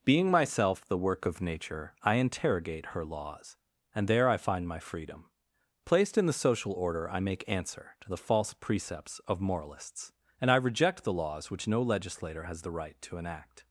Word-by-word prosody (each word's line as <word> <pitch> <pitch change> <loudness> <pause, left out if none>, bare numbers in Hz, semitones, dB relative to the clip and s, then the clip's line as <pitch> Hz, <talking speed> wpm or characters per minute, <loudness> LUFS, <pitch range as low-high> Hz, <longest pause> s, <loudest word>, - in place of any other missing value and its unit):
Being 170 +8 +6
myself 135 - +4
the - - -1
work 95 +1 0
of 90 - -3
Nature, 80 -3 -6
I 105 - +4
interrogate 90 -10 0
her 85 -2 -5
laws, 75 -2 -10 0.4
and 105 -2 -1
there 120 +3 +6
I - - +5
find 90 -3 -2
my 80 -1 -6
freedom. 80 -2 -11 0.6
Placed 200 +5 +4
in 215 - +6
the 155 - +3
social 115 -5 +2
order, 85 -3 -2
I 95 -1 -3
make 95 0 -3
answer 95 -4 -4
to - - -20
the - - -4
false 110 -2 +1
precepts - - -4
of - - -1
moralists, 90 -7 -5 0.3
and 130 - +3
I 125 - +10
reject 130 - +3
the - - 0
laws 75 -3 -4
which - - -6
no 115 +3 +3
legislator 90 -7 -3
has 80 -2 -9
the 90 - -6
right 80 -2 -8
to 90 - -9
enact. 85 -2 -9
95 Hz, 190 wpm, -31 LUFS, 80-120 Hz, 0.6 s, I